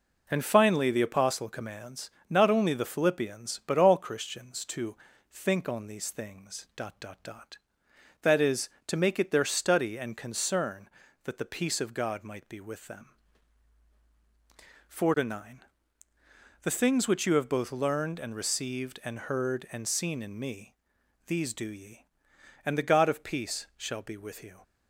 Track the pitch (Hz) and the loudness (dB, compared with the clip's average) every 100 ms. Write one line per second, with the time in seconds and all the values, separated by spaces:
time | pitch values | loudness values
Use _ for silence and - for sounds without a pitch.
0 | _ _ _ 147 - 214 214 165 131 120 | _ _ _ -4 6 8 8 4 2 2
1 | 117 147 131 - 113 - 113 104 120 131 | 2 4 2 0 -8 -10 -10 -12 -14 -14
2 | - _ _ 175 208 220 196 127 117 - | -16 _ _ 4 4 4 2 0 -2 2
3 | 170 180 107 107 117 - - 143 190 180 | 0 0 -8 -6 -10 -10 -2 6 6 6
4 | - 110 - - 123 - - - 113 - | 0 -10 -10 -12 -12 -12 -8 -6 -6 -8
5 | - _ _ - - 190 170 117 104 107 | -20 _ _ -4 0 0 0 -6 -8 -10
6 | - - 104 95 101 - - - 107 _ | -8 -8 -10 -12 -16 -16 -16 -12 -12 _
7 | 101 95 - 110 - - _ _ _ _ | -16 -14 -16 -16 -20 -20 _ _ _ _
8 | - _ 160 156 147 127 - _ - 165 | -20 _ 4 6 6 2 -4 _ -6 0
9 | 185 196 185 147 139 - - 180 117 117 | 2 2 2 2 2 0 2 2 2 -6
10 | 120 113 123 113 - 185 135 98 104 - | -8 -8 -8 -4 -2 -2 -2 -8 -18 -20
11 | - _ - - - - 170 - 120 117 | -20 _ -12 -8 -10 -4 -4 -2 -4 -4
12 | 113 107 107 104 _ 107 101 107 - 104 | -4 -4 -10 -16 _ -16 -12 -14 -14 -18
13 | 123 _ _ _ _ _ _ _ _ _ | -18 _ _ _ _ _ _ _ _ _
14 | _ _ _ _ _ - - - _ - | _ _ _ _ _ -20 -20 -20 _ 0
15 | 165 147 123 104 104 127 - _ _ _ | 2 4 0 -6 -12 -20 -20 _ _ _
16 | _ _ _ - - _ 175 - 247 262 | _ _ _ -20 -20 _ -4 2 4 4
17 | 220 180 190 156 123 131 117 127 139 147 | 2 2 4 4 4 0 0 -2 0 0
18 | 156 170 127 107 - - 127 127 127 - | -2 -6 -8 -6 -4 -2 -4 -4 -6 -8
19 | 120 117 - 131 127 127 - 120 113 - | -10 -8 -4 -2 0 -2 -6 -8 -4 -2
20 | 175 143 107 101 135 98 107 _ _ _ | -2 -4 -6 -8 -8 -10 -16 _ _ _
21 | _ _ - 170 143 - 110 104 98 113 | _ _ -4 -2 -2 -4 -8 -8 -16 -20
22 | _ _ _ _ - - - 147 147 156 | _ _ _ _ -20 -8 -2 -2 4 6
23 | 160 147 - 143 110 - - _ - 110 | 6 2 -4 -6 -4 -8 -10 _ -8 -8
24 | 104 104 104 - 107 95 _ _ | -8 -12 -12 -14 -18 -20 _ _